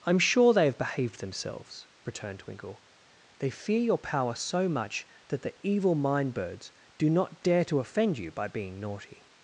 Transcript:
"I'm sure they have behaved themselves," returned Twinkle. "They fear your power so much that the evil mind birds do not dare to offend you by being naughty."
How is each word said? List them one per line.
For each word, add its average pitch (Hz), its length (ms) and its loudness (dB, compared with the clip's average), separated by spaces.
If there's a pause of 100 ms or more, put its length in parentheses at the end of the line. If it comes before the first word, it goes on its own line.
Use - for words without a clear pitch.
"I'm 180 160 4
sure 240 340 6
they 190 120 6
have 135 120 2
behaved - 420 -4
themselves," - 680 -10 (180)
returned 101 340 -10
Twinkle. 101 420 -14 (580)
"They 139 100 -2
fear 214 300 -2
your 226 180 2
power 127 380 -2
so 185 320 -2
much 123 400 -4 (200)
that 143 140 -4
the - 200 -6
evil 196 320 2
mind 139 400 2
birds 90 380 -6 (260)
do 156 120 4
not 175 320 0
dare 175 240 4
to 147 140 0
offend 190 380 0
you 85 140 -8
by 104 160 -4
being 95 320 -6
naughty." 101 500 -10 (140)